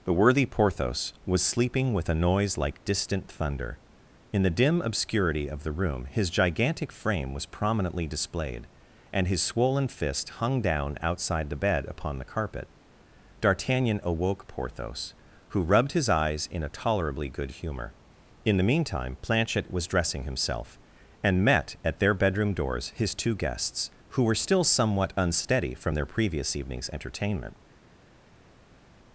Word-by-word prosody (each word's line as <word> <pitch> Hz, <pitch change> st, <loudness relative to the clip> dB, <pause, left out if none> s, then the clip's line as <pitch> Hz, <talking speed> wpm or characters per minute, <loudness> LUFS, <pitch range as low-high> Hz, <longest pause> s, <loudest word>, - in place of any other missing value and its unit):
The 90 Hz, -, +1 dB
worthy 125 Hz, +8 st, +6 dB
Porthos 85 Hz, -, 0 dB
was 90 Hz, -1 st, +3 dB
sleeping 125 Hz, +5 st, +2 dB
with 85 Hz, -5 st, -2 dB
a 85 Hz, -, +2 dB
noise 95 Hz, +4 st, +2 dB
like 70 Hz, -1 st, -3 dB
distant 100 Hz, -1 st, -1 dB
thunder; 70 Hz, -4 st, -5 dB, 0.6 s
in 100 Hz, -, +3 dB
the 95 Hz, -, +4 dB
dim 140 Hz, -, +3 dB
obscurity 95 Hz, -, 0 dB
of 70 Hz, 0 st, -8 dB
the 80 Hz, -, -4 dB
room 75 Hz, -7 st, -3 dB
his 90 Hz, +6 st, -1 dB
gigantic 90 Hz, -2 st, +1 dB
frame 65 Hz, 0 st, -3 dB
was 70 Hz, +3 st, -4 dB
prominently 90 Hz, -3 st, -2 dB
displayed, 70 Hz, -6 st, -4 dB, 0.5 s
and 95 Hz, -2 st, +1 dB
his 90 Hz, -2 st, +3 dB
swollen 130 Hz, +3 st, +2 dB
fist 75 Hz, -, -3 dB
hung 130 Hz, +3 st, +1 dB
down 75 Hz, -9 st, -1 dB
outside 80 Hz, -2 st, -1 dB
the 75 Hz, -, -6 dB
bed -, -, +2 dB
upon 75 Hz, -3 st, -7 dB
the 65 Hz, -, -9 dB
carpet. -, -, -6 dB, 0.7 s
D'Artagnan 130 Hz, -5 st, +2 dB
awoke 90 Hz, +3 st, -2 dB
Porthos, 65 Hz, -1 st, -7 dB, 0.4 s
who 100 Hz, -, 0 dB
rubbed 105 Hz, -, +4 dB
his 160 Hz, -9 st, +2 dB
eyes 80 Hz, -2 st, +2 dB
in 85 Hz, -3 st, -6 dB
a 75 Hz, -, -5 dB
tolerably 75 Hz, -6 st, -2 dB
good 65 Hz, +1 st, -7 dB
humor. 65 Hz, -2 st, -9 dB, 0.5 s
In 105 Hz, -3 st, +3 dB
the 95 Hz, +5 st, +4 dB
meantime 75 Hz, -, -1 dB
Planchet 115 Hz, -2 st, +1 dB
was 90 Hz, -2 st, -2 dB
dressing 90 Hz, -2 st, 0 dB
himself, 65 Hz, -, -3 dB, 0.4 s
and 95 Hz, -1 st, +3 dB
met -, -, +4 dB
at -, -, -2 dB
their 100 Hz, +1 st, +5 dB
bedroom 100 Hz, +1 st, +2 dB
doors 65 Hz, -6 st, -3 dB
his -, -, 0 dB
two 115 Hz, -1 st, -1 dB
guests, 75 Hz, -10 st, -2 dB, 0.2 s
who 130 Hz, -, +1 dB
were 110 Hz, -1 st, +4 dB
still 185 Hz, -, +3 dB
somewhat 105 Hz, -, +5 dB
unsteady 85 Hz, -8 st, +2 dB
from 85 Hz, +3 st, -3 dB
their 75 Hz, -2 st, -1 dB
previous 90 Hz, -, -1 dB
evening's 60 Hz, -1 st, -6 dB
entertainment. 100 Hz, -1 st, -5 dB
90 Hz, 150 wpm, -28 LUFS, 75-105 Hz, 0.7 s, worthy